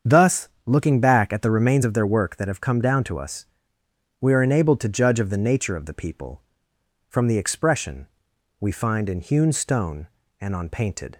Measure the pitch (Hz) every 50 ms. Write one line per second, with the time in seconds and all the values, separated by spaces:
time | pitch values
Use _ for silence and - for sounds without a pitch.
0 | _ 113 127 165 185 180 - - - _ _ _ _ - 123 147 - 156 139 123
1 | 117 131 127 117 101 - - 104 - 117 110 110 113 123 135 139 123 117 104 117
2 | 107 98 107 113 98 85 - - 104 98 95 - - 135 123 120 117 127 135 135
3 | 113 - 90 69 69 - - - - _ _ _ _ _ _ _ _ _ _ _
4 | _ _ _ _ 127 131 135 131 127 131 139 156 165 156 143 - - 110 101 -
5 | 123 123 120 113 110 95 101 101 104 117 131 131 - - 95 80 73 78 76 -
6 | - 82 78 - 69 62 65 - _ _ _ _ _ _ _ _ _ _ _ _
7 | _ _ - 127 120 117 113 104 90 - - - - 160 151 - - - 69 67
8 | 67 _ _ _ _ _ _ _ _ _ _ _ 101 104 98 - - 113 110 107
9 | 107 98 92 90 87 - 143 151 156 160 143 - - - 139 117 98 82 73 76
10 | 76 - _ _ _ _ _ _ 98 101 98 90 85 80 - - 117 101 87 -
11 | 69 62 -